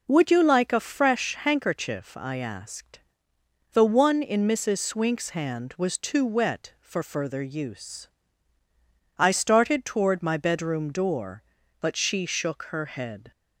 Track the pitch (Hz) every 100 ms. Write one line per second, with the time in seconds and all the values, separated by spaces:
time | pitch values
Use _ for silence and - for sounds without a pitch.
0 | - 294 349 339 320 262 247 233 - -
1 | 277 247 - - 294 294 202 160 - 101
2 | - - 120 131 120 98 104 - _ -
3 | _ _ _ _ _ _ _ 226 220 233
4 | 294 294 285 208 208 220 - 196 - 220
5 | 226 240 - 170 139 120 123 - 180 -
6 | - 294 254 214 208 110 - _ _ -
7 | - 147 139 135 135 151 135 101 - -
8 | - _ _ _ _ _ _ _ _ _
9 | _ - 180 190 - 220 233 294 - 220
10 | 196 185 165 160 170 170 165 160 151 143
11 | 190 143 95 101 _ _ _ _ 160 -
12 | - 196 175 - 165 160 - 160 151 -
13 | 120 104 110 _ _ _